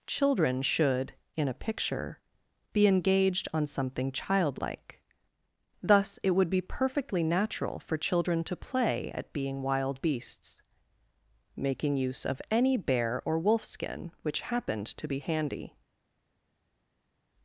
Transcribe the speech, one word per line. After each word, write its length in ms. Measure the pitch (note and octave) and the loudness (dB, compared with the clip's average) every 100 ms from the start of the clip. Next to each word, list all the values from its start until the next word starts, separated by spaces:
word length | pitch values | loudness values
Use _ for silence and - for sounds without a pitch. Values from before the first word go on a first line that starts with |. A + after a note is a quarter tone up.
| - | -8
Children 540 | - C#4+ A#3 C#3+ B2+ | 0 2 4 2 2
should, 520 | B2+ - D3 B2+ C3 - _ | 0 2 2 2 -2 -10 _
in 120 | - C#3+ | -2 -2
a 60 | |
picture, 640 | - - A3 - C3 D2 - _ _ _ _ _ | -2 -6 -4 -4 -4 -6 -10 _ _ _ _ _
be 140 | G#3 G#3 | 4 6
engaged 600 | F#3+ F#3+ F#3+ F#3+ F3+ - | 6 4 4 2 0 -2
on 140 | D#3 D3 | -2 0
something 440 | - C3 C3 C3+ | -2 -2 -2 -4
childlike. 920 | C3 - G3 D#3+ C3 A1+ - - - _ _ _ _ _ _ _ _ | -4 0 2 2 0 -6 -6 -14 -20 _ _ _ _ _ _ _ _
Thus 360 | F3+ G3+ G3 - | 4 4 4 -2
it 80 | F#3+ | 2
would 180 | F#3 F3 | 2 2
be 120 | F#3 | 2
perfectly 640 | - - C4 - - F#3 | -2 -2 0 0 -2 0
natural 560 | D#3+ F3 G#3+ - A#2+ - | 2 2 0 -2 -4 -6
for 180 | - D#3 | -4 -2
children 460 | - F3 E3+ E3 | 2 0 2 0
to 100 | E3 | 0
play 560 | F3+ - C4 G#3 A#2 - | -6 -4 0 2 0 -4
at 200 | - - | -8 -6
being 280 | - C3+ C#3 | -4 -2 -2
wild 420 | C3+ C3+ C3+ C3 | 0 0 0 0
beasts, 600 | D#3+ B2+ - - - - _ _ _ _ _ _ _ _ _ | -2 -2 -6 -12 -12 -12 _ _ _ _ _ _ _ _ _
making 420 | - C#3 C3 D3 C#3 | -4 -4 0 0 0
use 280 | C3 B2+ | 0 -2
of 160 | - C3+ - | -4 -6 0
any 260 | A3+ C4 B3+ | 2 2 0
bear 440 | - B2+ A#2 A#2+ | 0 0 0 -2
or 140 | - D#3+ | -2 0
wolf 260 | F3 A3 | 2 0
skin 460 | - - - - E3 _ | -2 -8 -8 -8 -10 _
which 180 | D#3 - | -6 -4
happened 460 | - A#3+ - A2 G#2 | -4 -4 -2 -4 -4
to 200 | - E3+ | -8 -6
be 120 | C#3 | -6
handy. 560 | - D#3 D3+ - C#2+ _ _ _ _ _ _ _ _ _ _ _ _ _ _ _ _ _ | -2 -2 -2 -4 -10 _ _ _ _ _ _ _ _ _ _ _ _ _ _ _ _ _